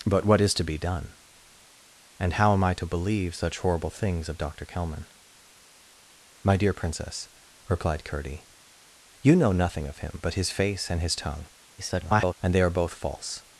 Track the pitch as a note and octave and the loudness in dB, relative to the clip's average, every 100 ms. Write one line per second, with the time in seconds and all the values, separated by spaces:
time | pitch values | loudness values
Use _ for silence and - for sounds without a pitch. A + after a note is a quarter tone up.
0 | - F#2+ G2 G#2 G2+ - D#2+ D#2 F2 F2+ | 2 2 6 4 4 2 -2 -2 -4 -4
1 | - - - - - - - - - - | -6 -16 -20 -20 -20 -20 -20 -20 -20 -20
2 | - - F#2 - G#2 G2 F#2 F2+ E2+ F2 | -20 -4 -2 4 4 6 2 0 -4 -2
3 | F#2 G#2+ F2+ - E2+ - F#2 E2+ D#2+ - | 0 -2 -2 -4 -4 0 0 0 -2 -4
4 | G#2 E2+ D#2+ D2+ D2+ - - F2+ E2+ D2+ | -2 -2 -4 -6 -8 -8 -10 -6 -6 -6
5 | D2 - - - - - - - - - | -12 -20 -20 -20 -20 -20 -20 -20 -20 -20
6 | - - - - G2+ G2 G2+ - E2+ - | -20 -20 -20 -2 2 4 4 2 -4 -4
7 | - - - - - - - F2+ F2 D#2 | -8 -10 -14 -20 -20 -20 -2 0 0 -2
8 | - D2 C2+ D2 - - - - - - | -6 -8 -8 -12 -16 -20 -20 -20 -20 -20
9 | - - C3 F3 B2+ F2+ F2 - C#2+ - | -20 2 4 6 6 4 0 -2 -8 -8
10 | D#2 - E2+ G2 F2+ - G2 G2 - E2+ | -10 -6 -4 -2 -4 0 -2 -2 -4 -2
11 | E2+ - D#2+ D2 D#2+ - - - - F#2 | -2 -2 -6 -8 -12 -20 -20 -14 -4 -4
12 | E2+ G#2+ F#2 - F#2 F#2 F2+ F2 E2+ - | 2 2 2 0 2 4 4 2 -2 -4
13 | C#2+ - - - - | -8 -8 -10 -12 -14